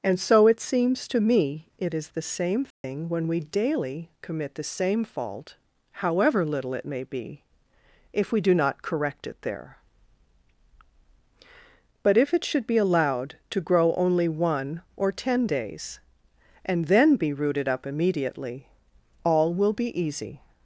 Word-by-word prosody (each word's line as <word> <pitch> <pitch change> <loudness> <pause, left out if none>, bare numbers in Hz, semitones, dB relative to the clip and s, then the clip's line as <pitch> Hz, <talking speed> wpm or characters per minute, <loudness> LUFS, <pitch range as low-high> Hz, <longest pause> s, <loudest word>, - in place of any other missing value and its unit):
And 185 -1 +2
so 215 +3 +7
it 225 0 +5
seems 255 +1 0
to 240 - +1
me 165 - +2
it 175 -3 -4
is 160 -1 -5
the 160 - -6
same 185 +10 -2
thing 140 - -9
when 170 -1 -2
we 165 +1 0
daily 170 - -3
commit 150 -4 -7
the 155 - -7
same 190 +8 -1
fault, 220 - -9 0.4
however 195 - +2
little 135 -4 -4
it 130 - -6
may 130 -2 -6
be, 125 -3 -10 0.7
if 205 -2 -1
we 220 -2 +2
do 190 -2 +5
not 150 -6 +1
correct 150 -3 -4
it; - - -12
there - - -8 2.3
but 200 +1 +5
if 275 +8 +5
it 345 - +2
should 280 -6 -1
be 230 0 +1
allowed 160 - +2 0.2
to 195 - -1
grow 165 -1 +4
only 180 -1 +2
one 160 -2 -2
or 195 0 0
ten 250 +3 0
days, - - -5 0.7
and 170 -4 -1
then 265 - +7
be 160 - -1
rooted 145 -1 -2
up 130 0 -1
immediately, 140 -5 -3 0.6
all 160 0 +3
will 200 +4 +2
be 240 0 -4
easy. 150 -4 -5
170 Hz, 155 wpm, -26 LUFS, 150-205 Hz, 2.3 s, so